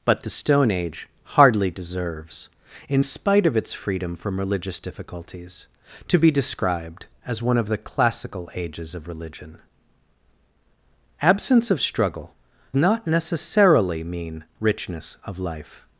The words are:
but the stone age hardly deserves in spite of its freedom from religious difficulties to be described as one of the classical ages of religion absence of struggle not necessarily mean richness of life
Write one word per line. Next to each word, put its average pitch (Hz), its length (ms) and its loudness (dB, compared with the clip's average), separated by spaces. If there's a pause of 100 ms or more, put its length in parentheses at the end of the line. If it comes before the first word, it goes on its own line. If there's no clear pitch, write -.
but - 200 0
the 107 60 -6
stone 143 420 2
age 87 360 -4 (160)
hardly 110 460 4
deserves 85 800 -6 (400)
in 135 140 2
spite 196 440 2
of 123 120 4
its - 160 -2
freedom 90 420 -4
from 95 240 -4
religious 95 400 -2
difficulties 87 880 -12 (400)
to - 100 4
be 160 140 6
described 87 760 -2 (200)
as 117 160 -4
one 123 140 4
of 110 100 0
the 107 100 0
classical 95 760 -2
ages 85 400 -6
of 82 140 -8
religion 80 480 -12 (1600)
absence 202 480 4
of 165 120 2
struggle - 560 -2 (380)
not 190 320 2
necessarily 156 960 2
mean 82 400 -6 (160)
richness 104 560 -2 (100)
of 92 140 -8
life 82 460 -8 (160)